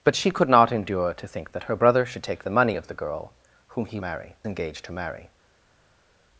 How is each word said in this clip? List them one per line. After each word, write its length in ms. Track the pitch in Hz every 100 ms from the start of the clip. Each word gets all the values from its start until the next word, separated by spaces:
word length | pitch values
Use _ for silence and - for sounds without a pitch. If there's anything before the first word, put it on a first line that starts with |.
But 120 | -
she 160 | - 196
could 180 | - 147
not 220 | 123 117
endure 420 | 117 98 95 87
to 140 | 82 101
think 240 | - 80
that 120 | 90
her 120 | -
brother 300 | 104 120 123
should 180 | 123 -
take 200 | - 90
the 60 | 95
money 280 | 107 123 90
of 120 | -
the 60 |
girl 400 | - 76 76 - _ _ _ _
whom 160 | - 104
he 140 | 107
marry 400 | 92 80 - - 110
engaged 400 | 95 80 71 -
to 60 |
marry. 400 | 90 82 - 90 _ _ _ _ _ _ _ _ _ _